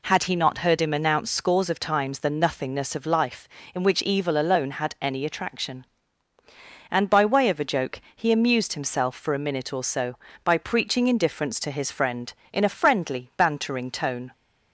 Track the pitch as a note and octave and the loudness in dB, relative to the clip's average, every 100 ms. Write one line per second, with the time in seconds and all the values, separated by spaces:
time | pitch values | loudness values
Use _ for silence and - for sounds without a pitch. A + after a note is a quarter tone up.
0 | - F#3+ - F3+ D#3+ - F3 E3 D#3+ D3 | 2 0 2 2 2 2 0 2 2 0
1 | D#3 D3+ - - - F3+ F3 D#3+ - D#3 | 0 0 -2 -4 0 0 0 -4 -2 -2
2 | C3+ C3+ D3 D3+ E3 - C3 C#3 C3+ D3 | -2 -4 -4 0 0 0 -6 -4 -4 -6
3 | D#3 E3 C3 - - - - F3+ F#3+ F#3 | -2 0 0 -4 -20 -20 -12 -2 0 0
4 | - G3 F3 D3+ D#3+ F#3 C#3 C#3 D3+ - | 0 0 2 0 4 2 2 -4 -6 -4
5 | C#3+ C3+ C#3 - G#3 B2+ - C3 B2+ _ | -6 -4 -6 -6 -10 -8 -10 -10 -16 _
6 | _ _ _ _ _ - - - - F3+ | _ _ _ _ _ -20 -20 -20 -2 0
7 | G3 G3+ G#3+ C4+ B3 D3+ C#3+ C#3 C3 - | 6 6 6 4 4 2 0 0 -2 -6
8 | - _ A3+ A3+ A#3+ A#3 - D#3 C#3+ D3 | -18 _ 2 4 4 4 0 -6 -4 0
9 | B2+ - - C#3+ D3 C3+ - C3+ B2+ C#3 | -2 -2 -2 -2 -2 -4 -6 -6 -4 -4
10 | B2 B2 - - - E3 - A#3 A#3 B3 | -4 -6 -20 -4 0 0 2 -2 0 0
11 | B3 A#3+ D#3+ - D3 - D3+ C#3 C3+ - | 2 2 0 0 -6 -4 -6 -4 -6 -2
12 | C3 A#2+ A#2+ - _ - G3+ - D#4+ A#3 | -2 -2 -10 -14 _ -2 -2 4 2 4
13 | D#3+ B2+ B2+ - E3+ D3 - C3 B2+ - | -2 -6 -8 0 0 2 -4 -4 -6 -4
14 | C#3+ B2 B2+ _ _ _ _ | -4 -4 -10 _ _ _ _